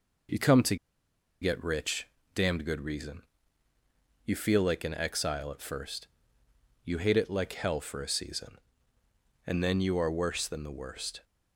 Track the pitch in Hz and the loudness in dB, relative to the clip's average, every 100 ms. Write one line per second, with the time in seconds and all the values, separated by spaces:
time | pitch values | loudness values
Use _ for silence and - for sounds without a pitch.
0 | _ _ - 143 - 127 - 98 _ _ | _ _ -6 2 8 8 8 -2 _ _
1 | _ _ _ _ 90 80 82 76 - - | _ _ _ _ -2 0 0 -2 -2 -6
2 | - _ _ - 92 85 78 76 73 73 | -8 _ _ 0 2 2 -2 -4 -4 -6
3 | 73 76 _ _ _ _ _ _ _ _ | -8 -14 _ _ _ _ _ _ _ _
4 | _ _ - 98 - 104 90 82 82 78 | _ _ -4 -2 4 4 4 0 -4 -4
5 | 82 - 82 73 71 69 - 69 69 - | -4 -2 -2 -2 -6 -10 -8 -8 -8 -12
6 | - _ _ _ _ _ _ _ - 85 | -14 _ _ _ _ _ _ _ -6 0
7 | 101 107 101 95 90 - 98 78 - 71 | 4 4 2 -2 -4 -2 -2 -2 -4 -8
8 | 71 - - - - - _ _ _ _ | -4 -4 -4 -10 -12 -18 _ _ _ _
9 | _ _ _ _ - 90 90 95 95 87 | _ _ _ _ -4 0 2 2 2 2
10 | 80 82 87 - - 76 73 69 65 - | 2 2 0 -2 -6 -6 -8 -10 -10 -10
11 | - - _ _ _ | -10 -10 _ _ _